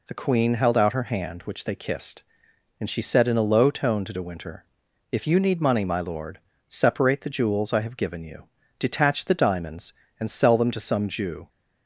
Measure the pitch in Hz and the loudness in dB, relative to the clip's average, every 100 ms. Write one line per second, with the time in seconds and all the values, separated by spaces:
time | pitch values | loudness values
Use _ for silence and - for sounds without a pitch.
0 | - - - 120 117 117 123 117 104 131 | -12 -6 0 2 2 2 2 4 2 2
1 | 117 107 82 87 - - - 101 - 76 | -4 -4 -4 -8 -8 -6 -6 -6 -6 -6
2 | - - _ _ _ _ _ _ 110 - | -6 -8 _ _ _ _ _ _ -6 -4
3 | - 131 120 117 107 107 135 - 131 107 | 2 2 4 2 4 4 4 2 -2 -2
4 | 95 95 87 85 85 82 _ _ _ _ | -2 -6 -8 -10 -12 -14 _ _ _ _
5 | _ 113 147 180 190 175 147 120 95 87 | _ -4 2 2 2 2 2 2 0 -2
6 | 87 80 78 90 _ _ _ - 127 - | -2 -6 -8 -14 _ _ _ 2 2 4
7 | 131 135 147 143 113 101 107 110 113 127 | 0 0 -4 -2 0 0 0 -2 -2 -4
8 | 92 85 82 76 - _ _ _ 127 - | -6 -6 -12 -14 -20 _ _ _ -4 2
9 | 143 - - 180 117 92 82 82 - _ | 2 2 -2 2 2 0 -4 -4 -4 _
10 | _ _ 110 - 127 117 120 113 - 107 | _ _ -2 4 4 6 2 0 -2 0
11 | 101 - 95 78 - _ _ _ | -2 -2 -4 -6 -14 _ _ _